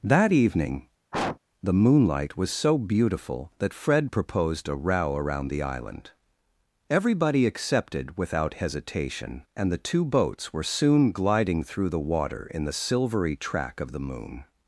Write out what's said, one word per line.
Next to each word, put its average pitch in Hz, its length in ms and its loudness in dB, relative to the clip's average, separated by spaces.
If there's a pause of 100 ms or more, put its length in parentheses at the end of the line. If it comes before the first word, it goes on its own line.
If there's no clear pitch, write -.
That 180 280 4
evening, 85 560 2 (760)
the 95 100 0
moonlight 98 640 4
was 92 140 -2
so 156 280 2
beautiful 95 800 -2
that 101 140 -2
Fred 147 380 0
proposed 82 560 -2
a 73 80 -2
row 80 400 0
around 71 320 -2
the 71 160 -4
Island. 62 480 -8 (800)
Everybody 160 560 4
accepted 82 720 -2
without 80 360 -2
hesitation 69 920 -6 (100)
and 95 160 0
the 87 80 -2
two 175 260 0
boats 127 480 0
were 78 120 -4
soon 147 480 4
gliding 95 500 2
through 92 280 -2
the 80 100 -2
water 76 520 -4
in 80 120 -4
the 73 80 -2
silvery 110 640 -2
track 67 420 -6
of 69 140 -8
the 69 80 -6
moon. 64 420 -10 (240)